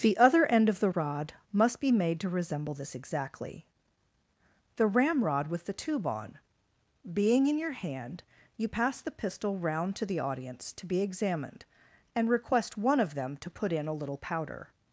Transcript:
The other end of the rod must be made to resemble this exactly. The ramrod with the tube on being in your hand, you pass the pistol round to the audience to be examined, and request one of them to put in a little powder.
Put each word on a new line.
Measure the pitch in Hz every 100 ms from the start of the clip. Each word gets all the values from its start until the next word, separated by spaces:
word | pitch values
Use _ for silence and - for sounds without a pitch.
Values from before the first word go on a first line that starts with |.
The | 226 196
other | 254 330 214
end | 226 220
of | 190
the | 202
rod | 180 147 143 151 - _
must | 202 233 -
be | 277
made | 233 170 165
to | 190
resemble | 180 170 147 151
this | 143 139
exactly. | 127 131 151 135 - - - _ _ _ _ _ _ _ _ _ _ _ -
The | 220
ramrod | 214 285 311 185 139 147
with | 170
the | -
tube | - - 294 160
on | 107 107 - _ _ _ _ _ _ -
being | 170 208 247 277
in | 302
your | 330
hand, | 262 165 131 120 175 _ _ _ -
you | 220
pass | - 247 254
the | -
pistol | - 202 - 202 196
round | 170 156 180 196
to |
the | 196 170
audience | 135 131 127 127 -
to | - 170
be | 180
examined, | 202 185 202 165 131 - - _ _ _ _
and | 233 226
request | 233 - 247 - -
one | 226 285
of | 180
them | 143 131 143
to | 175
put | - 202
in | 160 151
a |
little | 151 143 139
powder. | - 165 151 60 - _ _